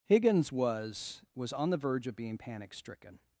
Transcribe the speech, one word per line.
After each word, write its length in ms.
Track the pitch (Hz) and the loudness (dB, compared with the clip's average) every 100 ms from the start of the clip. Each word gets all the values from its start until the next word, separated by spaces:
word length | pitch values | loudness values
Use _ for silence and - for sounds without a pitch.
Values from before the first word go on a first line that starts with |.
Higgins 460 | _ 214 226 196 143 | _ 6 8 4 2
was 680 | 127 123 110 110 104 - - _ | 0 0 0 -6 -10 -12 -14 _
was 180 | 127 120 | -8 -6
on 160 | 135 160 | -2 -2
the 80 | 175 | 0
verge 300 | 139 127 123 | 0 -2 -4
of 80 | |
being 220 | 113 113 110 | -8 -8 -8
panic 360 | - 110 101 | -10 -12 -12
stricken. 480 | - - - 98 87 _ _ | -14 -14 -16 -18 -20 _ _